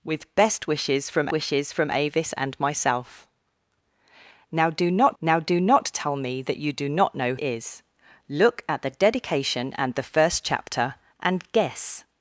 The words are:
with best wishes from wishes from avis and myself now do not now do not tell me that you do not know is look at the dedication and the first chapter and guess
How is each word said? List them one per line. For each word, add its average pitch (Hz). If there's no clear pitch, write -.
with -
best 214
wishes 143
from 147
wishes 147
from 156
avis 147
and 135
myself 135
now 165
do 175
not 208
now 160
do 175
not 214
tell -
me 131
that 139
you 147
do 143
not 156
know 127
is 127
look 175
at 147
the 135
dedication 143
and 131
the 135
first 156
chapter 131
and 180
guess -